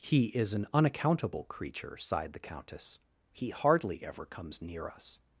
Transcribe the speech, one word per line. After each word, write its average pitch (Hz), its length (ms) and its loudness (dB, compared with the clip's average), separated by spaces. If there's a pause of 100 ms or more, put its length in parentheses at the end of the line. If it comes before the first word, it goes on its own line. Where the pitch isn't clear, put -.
"He 135 220 6 (100)
is 110 180 2
an 104 200 -2
unaccountable 151 720 2
creature!" - 500 -8
sighed 78 380 0
the 73 60 -10
countess. - 600 -10 (320)
"He 120 200 -6
hardly 143 520 4
ever 76 220 -8
comes - 360 -8
near 82 280 -6
us." - 300 -12 (200)